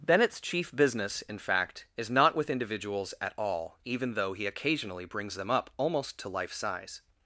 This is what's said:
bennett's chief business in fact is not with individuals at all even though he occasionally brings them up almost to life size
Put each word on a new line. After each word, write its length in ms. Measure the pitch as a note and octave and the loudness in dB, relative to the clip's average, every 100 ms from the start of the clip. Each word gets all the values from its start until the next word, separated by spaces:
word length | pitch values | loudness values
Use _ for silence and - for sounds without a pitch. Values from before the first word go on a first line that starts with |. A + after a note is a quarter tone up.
bennett's 380 | - F3+ A3+ - | 6 6 6 2
chief 340 | - F3 E3+ | -4 -4 -2
business 460 | B2 C#3+ A2+ G2+ - | 4 4 4 -4 -6
in 160 | - G#2 | -8 -8
fact 480 | - F#2 F2+ - - | 0 2 2 -6 -12
is 140 | - A2 | -10 2
not 260 | B2+ D#3 | 6 6
with 140 | D#3+ D3+ | 4 -2
individuals 640 | C3 A2+ G#2+ G2+ G2+ F#2+ - | -2 -2 -4 -2 -4 -4 -6
at 140 | F#2+ - | -6 -2
all 400 | G#2 F2 E2 - | -2 -2 -4 -10
even 300 | B2 B2 B2 | -6 -4 -2
though 180 | G#2+ G2 | 0 -2
he 140 | G2 G2+ | -2 -4
occasionally 580 | - D3 D#3 G#2+ F2+ | -2 -2 -2 -4 -8
brings 300 | F2+ G#2+ G2+ | -6 -6 -6
them 160 | F#2+ G2 | -4 2
up 180 | B2+ - - | 2 0 -2
almost 400 | D3 D3+ - - | 2 2 -2 -8
to 100 | G2+ | -4
life 240 | F#2 F2+ | -2 -4
size 500 | - G#2+ F#2 F#2+ - _ _ | -4 -4 -4 -8 -16 _ _